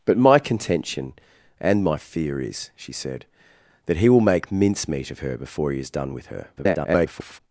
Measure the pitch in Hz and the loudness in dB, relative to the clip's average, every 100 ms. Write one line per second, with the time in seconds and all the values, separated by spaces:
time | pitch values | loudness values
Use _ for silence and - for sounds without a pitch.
0 | - 101 131 143 - 110 - 85 - - | 2 4 6 6 4 -4 -2 -2 -2 -8
1 | 65 - _ _ _ _ 90 104 92 76 | -10 -14 _ _ _ _ 0 0 0 -2
2 | - 85 76 69 60 - - _ - 64 | -6 -6 -4 -4 -8 -10 -16 _ -16 -12
3 | 67 64 - _ _ _ _ _ - 82 | -10 -12 -16 _ _ _ _ _ -4 2
4 | 120 123 104 90 - 95 101 98 - 71 | 6 6 6 2 0 2 2 2 -4 -6
5 | 65 65 69 60 67 - 73 67 65 71 | -6 -8 -8 -8 -10 -4 -4 -4 -6 -6
6 | 69 62 - 50 50 - 71 76 - 85 | -6 -10 -12 -14 -14 -4 -2 -2 0 0
7 | 85 - - - _ | 0 -4 -18 -20 _